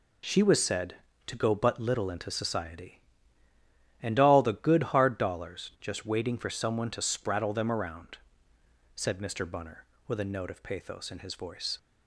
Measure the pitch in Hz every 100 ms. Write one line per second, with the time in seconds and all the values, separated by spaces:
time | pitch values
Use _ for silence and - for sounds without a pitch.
0 | _ _ - 185 202 151 - 92 90 -
1 | _ _ - 120 117 104 120 123 113 123
2 | 95 87 - - - 95 82 82 92 -
3 | _ _ _ _ _ _ _ _ _ _
4 | 117 113 143 139 120 98 151 165 131 139
5 | 131 110 107 87 87 87 - _ - 98
6 | 104 110 117 120 - - 113 113 117 104
7 | - - - 101 107 107 110 113 87 82
8 | 85 - _ _ _ _ _ _ _ -
9 | - 95 98 - 87 90 82 82 _ _
10 | - 113 98 98 90 - - 95 - 92
11 | - 90 92 - 90 - - - _ _